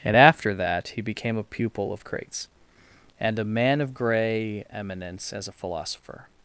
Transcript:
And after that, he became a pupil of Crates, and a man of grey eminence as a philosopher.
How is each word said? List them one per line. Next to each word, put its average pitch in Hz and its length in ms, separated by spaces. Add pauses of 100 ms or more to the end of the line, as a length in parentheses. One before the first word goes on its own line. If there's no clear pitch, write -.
And 110 140
after 127 380
that, 87 420
he 113 60
became 110 340
a 107 80
pupil 104 480
of 104 140
Crates, - 440 (720)
and 110 200
a 110 40
man 120 380
of 131 140
grey 110 680 (140)
eminence 92 580
as 98 120
a 98 60
philosopher. - 720 (180)